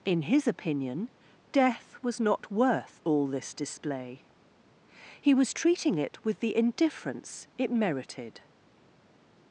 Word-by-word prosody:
In 175 -4 +1
his 280 - +3
opinion 155 - -2 0.4
death 255 -4 +2
was 245 -1 -3
not 210 -2 +1
worth 240 +4 +1
all 150 -3 +3
this 135 -1 -5
display. 135 -3 -7 0.9
He 285 -1 +6
was 265 -2 +3
treating 330 - +2
it 145 - -4
with 215 -1 -1
the 230 -3 -1
indifference 235 +8 -1
it 250 -2 -1
merited. 135 - -2
215 Hz, 120 wpm, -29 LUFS, -, 0.9 s, He